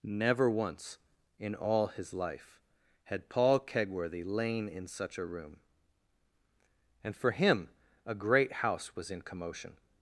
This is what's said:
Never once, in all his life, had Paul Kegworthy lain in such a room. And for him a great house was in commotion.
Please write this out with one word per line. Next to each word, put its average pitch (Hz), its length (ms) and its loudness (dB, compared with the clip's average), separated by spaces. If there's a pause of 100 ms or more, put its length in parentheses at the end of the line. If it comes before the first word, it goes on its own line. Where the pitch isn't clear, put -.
Never 117 460 2
once, 107 480 -2 (400)
in 104 180 -4
all 107 320 2
his - 260 -10
life, 87 460 -6 (440)
had - 260 -6
Paul 131 300 6
Kegworthy 87 640 -2
lain 110 420 -2
in 90 200 -8
such - 300 -8
a 92 80 -4
room. 82 360 -10 (1400)
And 104 140 -6
for 123 160 2
him 120 380 4 (360)
a 113 80 -4
great 120 400 4
house - 400 -2
was 90 160 -8
in 87 120 -8
commotion. 85 540 -10 (260)